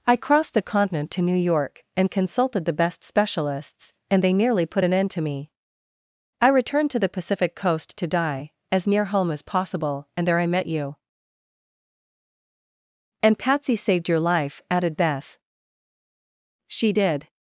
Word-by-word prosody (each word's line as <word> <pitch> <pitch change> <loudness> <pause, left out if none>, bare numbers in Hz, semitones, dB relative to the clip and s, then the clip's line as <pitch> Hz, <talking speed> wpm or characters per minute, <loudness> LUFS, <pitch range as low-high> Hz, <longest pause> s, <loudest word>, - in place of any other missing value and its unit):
I 245 - +7
crossed 295 +5 +2
the 220 - +3
continent 185 -7 -1
to 180 - -1
New 180 +1 +1
York 170 -6 0
and 190 0 +2
consulted 200 +1 0
the 170 - 0
best 170 +3 -1
specialists 150 -9 -2 0.2
and 195 -1 +3
they 185 0 +4
nearly 205 -3 +3
put 185 +3 0
an 180 0 +3
end 190 +1 +2
to 170 - -3
me. 150 -1 -5 0.9
I 245 - +7
returned 285 +3 +2
to 240 - -1
the 190 -4 +1
Pacific 180 -1 -2
coast 170 -2 -2
to 180 -4 -3
die 155 -4 -2 0.2
as 190 0 +1
near 205 +1 +3
home 195 -4 0
as 150 -1 -5
possible, 155 -7 -3
and 175 0 -1
there 170 -1 +3
I 175 - +1
met 180 +1 0
you." 150 -3 -4 2.2
"And 220 -1 +5
Patsy 270 -2 +1
saved 185 -5 0
your 165 -1 +3
life," 165 -4 0
added 175 -3 0
Beth. 155 -5 -1 1.3
"She 220 -3 +1
did. 170 -8 0
180 Hz, 160 wpm, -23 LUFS, 160-205 Hz, 2.2 s, I